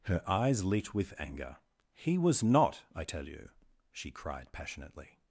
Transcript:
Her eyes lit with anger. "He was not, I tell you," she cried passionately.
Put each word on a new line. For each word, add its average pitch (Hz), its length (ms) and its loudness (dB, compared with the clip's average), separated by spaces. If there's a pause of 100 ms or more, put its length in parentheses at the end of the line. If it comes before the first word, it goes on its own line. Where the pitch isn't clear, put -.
Her 87 240 2
eyes 110 360 4
lit 101 300 0
with 98 260 0
anger. 69 380 -8 (360)
"He 175 240 0
was 170 260 4
not, 120 420 4 (100)
I 82 80 -6
tell 73 240 -6
you," - 220 -14 (420)
she - 200 -10
cried 65 400 -8
passionately. - 680 -12 (100)